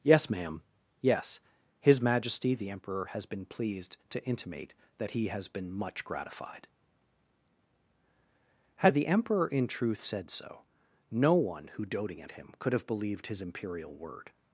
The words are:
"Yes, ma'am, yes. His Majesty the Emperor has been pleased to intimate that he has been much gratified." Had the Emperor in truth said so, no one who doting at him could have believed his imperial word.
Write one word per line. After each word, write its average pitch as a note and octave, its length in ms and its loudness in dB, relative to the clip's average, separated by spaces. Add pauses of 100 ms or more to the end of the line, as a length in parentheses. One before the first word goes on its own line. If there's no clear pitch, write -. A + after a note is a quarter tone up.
"Yes, D3+ 280 6
ma'am, E2 320 -4 (360)
yes. - 400 2 (400)
His C#3 220 8
Majesty A#2+ 540 2
the G2+ 160 -6
Emperor F#2+ 400 -4
has G#2 140 -4
been G2 180 -6
pleased G2+ 540 -6 (100)
to - 160 -6
intimate F2+ 500 -6 (240)
that G#2+ 140 -4
he A2 160 0
has F#2+ 220 -6
been F#2 200 -6
much F#2+ 360 -6
gratified." - 640 -8 (2000)
Had F3+ 160 8
the D3 140 2
Emperor G3 400 4
in C3 200 2
truth A2+ 320 0
said F#2+ 300 -4
so, - 320 -10 (500)
no C3+ 220 4
one E2+ 400 0
who G#2+ 100 -6
doting G2 380 -4
at - 160 -16
him - 220 -18
could B2 120 0
have B2 140 0
believed G#2 420 -4
his G2 140 -4
imperial F2 520 -8
word. D2+ 380 -14 (220)